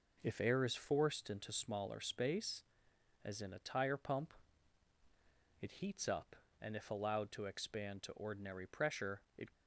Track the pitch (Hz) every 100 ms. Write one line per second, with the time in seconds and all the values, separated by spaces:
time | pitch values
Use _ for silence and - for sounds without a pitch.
0 | _ _ 117 - 107 131 127 - - 143
1 | 151 - - 101 - - - 104 98 107
2 | - - 123 185 - - _ _ - _
3 | _ _ 107 104 98 95 - 131 135 139
4 | - 139 160 - - _ _ _ _ _
5 | - - - _ _ - - - 196 -
6 | - 90 - - - _ 110 107 - 104
7 | 104 107 104 - 101 - - 110 101 98
8 | - - 104 101 98 92 92 - 151 -
9 | 98 101 _ - - _